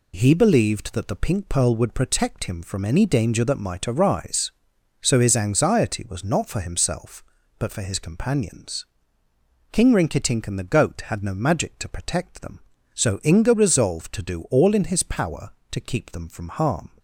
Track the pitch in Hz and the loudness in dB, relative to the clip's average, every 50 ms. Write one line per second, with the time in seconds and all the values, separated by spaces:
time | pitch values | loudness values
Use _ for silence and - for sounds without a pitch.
0 | _ _ - 92 110 131 165 175 240 220 175 123 110 104 107 104 - - - 113 | _ _ -4 2 4 4 6 6 6 6 6 6 4 2 -2 -4 -6 -8 -8 -6
1 | 98 - 104 - - - 170 202 190 _ - 143 127 120 117 110 123 113 - - | -6 -6 -4 -2 0 0 0 -2 -2 _ 0 2 2 2 2 2 -2 -2 0 -4
2 | 131 - - - 247 247 - - - - 90 85 - - - 98 98 104 127 185 | -2 -2 0 -2 -2 -2 -4 -8 -8 -8 -8 -10 -8 -8 -6 -4 -2 0 2 2
3 | 226 180 - 117 110 117 117 117 120 120 139 - 101 92 90 90 - 123 117 143 | 4 4 2 2 2 2 0 0 0 0 -2 -2 -4 -8 -8 -6 -6 -6 0 0
4 | 196 190 120 78 - - - - - - _ _ _ _ _ _ _ _ _ _ | 2 0 0 -2 -4 -6 -6 -6 -6 -6 _ _ _ _ _ _ _ _ _ _
5 | - - 139 123 120 120 - 117 104 104 101 - 147 170 226 233 156 - - - | 0 2 4 4 4 4 2 0 0 -2 0 0 0 2 2 2 0 -2 -4 -10
6 | 101 - 95 90 - 98 131 202 226 - - 113 82 85 87 - - - 78 - | -10 -12 -12 -10 -4 -2 -2 -2 -2 -4 -8 -8 -8 -6 -2 -2 -2 -2 -2 -8
7 | - - - - - _ _ _ _ _ _ _ 113 107 - - 98 92 95 - | -10 -18 -20 -20 -20 _ _ _ _ _ _ _ -8 -6 -6 -8 -10 -8 -8 -8
8 | - 82 80 - - 123 139 147 107 - - 80 - - - - - _ _ _ | -8 -10 -10 -8 -4 -2 -2 -2 -4 -4 -10 -18 -16 -12 -12 -12 -12 _ _ _
9 | _ _ _ _ _ _ _ _ _ _ _ _ _ _ - - 233 262 247 190 | _ _ _ _ _ _ _ _ _ _ _ _ _ _ 2 4 6 6 6 4
10 | 170 147 - 143 - - 120 113 - - 98 95 92 90 - 156 131 - - - | 4 2 0 -2 0 0 -2 -2 -4 -6 -6 -6 -4 2 4 4 4 4 0 -10
11 | - - 113 104 101 104 95 95 113 147 175 151 - - _ _ - - - - | -8 -8 -6 -4 -4 -6 -4 -2 0 0 0 0 -2 -8 _ _ -12 -10 -10 -10
12 | - - - 180 180 _ _ - - - - - - _ _ _ _ _ _ - | -8 -4 -4 -4 -4 _ _ -16 -16 -16 -16 -16 -20 _ _ _ _ _ _ -2
13 | - 120 101 - - 151 170 214 226 240 240 208 214 185 - - 117 92 85 80 | -2 -2 -2 0 2 4 4 6 6 4 4 4 4 2 4 2 2 0 -2 -6
14 | - - - - 90 - 90 82 - - 127 127 165 202 214 214 185 - 190 - | -10 -10 -10 -8 -6 -6 -8 -8 -4 2 4 4 4 6 4 2 0 0 -2 -4
15 | - _ - - 123 85 - - - - - _ _ _ - 120 - - - 110 | -2 _ -4 -4 -4 -4 -6 -10 -12 -16 -18 _ _ _ -10 -10 -6 -4 -4 -4
16 | - - - 87 82 82 - - 87 80 - - 160 147 101 - - - _ _ | -4 -6 -12 -12 -12 -12 -12 -12 -12 -10 -2 0 0 0 0 -4 -8 -16 _ _